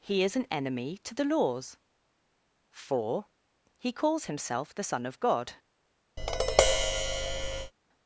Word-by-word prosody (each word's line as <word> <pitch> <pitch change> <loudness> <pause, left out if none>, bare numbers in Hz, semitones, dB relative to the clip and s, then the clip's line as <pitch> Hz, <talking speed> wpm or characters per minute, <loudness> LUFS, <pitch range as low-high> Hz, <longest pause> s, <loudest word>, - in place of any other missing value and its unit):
He 195 -2 +3
is 195 - +1
an 255 -2 0
enemy 135 +2 -3
to - - -8
the 285 - 0
laws. 270 - +1 0.9
Four. - - -2 0.5
He 250 0 -2
calls 310 +4 +1
himself 145 -3 -4
the 200 -2 -3
son 125 -7 -2
of 125 - -9
God. 120 0 +2
165 Hz, 110 wpm, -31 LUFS, -, 0.9 s, He